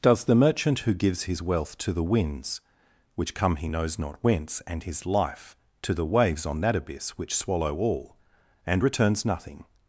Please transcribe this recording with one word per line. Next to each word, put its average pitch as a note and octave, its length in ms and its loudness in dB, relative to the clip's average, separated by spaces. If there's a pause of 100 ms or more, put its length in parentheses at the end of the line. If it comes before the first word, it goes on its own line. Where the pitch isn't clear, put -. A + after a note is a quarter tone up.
Does - 220 6
the B2 100 4
merchant C#3+ 460 4
who G#2+ 160 0
gives F2+ 280 0
his E2+ 200 -4
wealth E2+ 340 -2
to - 160 -4
the E2 100 0
winds, E2 560 -2 (540)
which - 220 -4
come F2+ 220 2
he D#2 100 -6
knows D#2+ 340 -4
not D2 220 -6
whence, F2 440 0
and E2 180 -6
his - 220 -8
life F#2 520 -2 (240)
to F#2+ 140 -2
the E2 100 0
waves F2+ 400 2
on D#2 160 -4
that A2 140 0
abyss - 360 -6
which - 240 -8
swallow E2 400 -2
all, E2+ 400 -4 (520)
and F2 160 2
returns G#2 440 2
nothing? D#2+ 380 -4 (260)